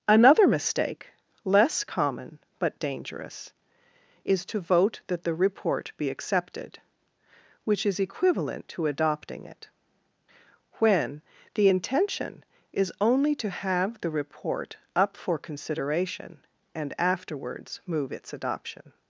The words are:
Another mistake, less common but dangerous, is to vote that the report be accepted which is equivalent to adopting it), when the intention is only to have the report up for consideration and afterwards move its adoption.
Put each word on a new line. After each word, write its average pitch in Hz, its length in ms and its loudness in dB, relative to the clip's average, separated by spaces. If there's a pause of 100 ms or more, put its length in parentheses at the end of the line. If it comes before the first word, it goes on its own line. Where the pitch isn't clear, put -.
Another 247 400 8
mistake, - 640 0 (360)
less 202 380 2
common 139 560 -4 (180)
but - 220 -4
dangerous, - 720 -8 (720)
is 190 200 0
to 208 160 -4
vote 185 480 2
that 175 160 -4
the 165 100 0
report 175 640 -2
be 147 120 -2
accepted - 720 -4 (880)
which 208 200 0
is 196 140 0
equivalent 190 680 0
to 160 200 -4
adopting 151 580 -2
it), - 260 -18 (1040)
when 151 480 0 (340)
the 202 120 4
intention 196 800 0 (280)
is 190 280 -2
only 269 340 2
to 226 160 -4
have 190 520 -2
the 170 80 -2
report 151 640 -6 (180)
up 196 220 2
for 165 220 -2
consideration 151 1000 -6 (340)
and 151 240 -6
afterwards 160 880 -4
move 147 260 -2
its - 220 -12
adoption. - 580 -8 (180)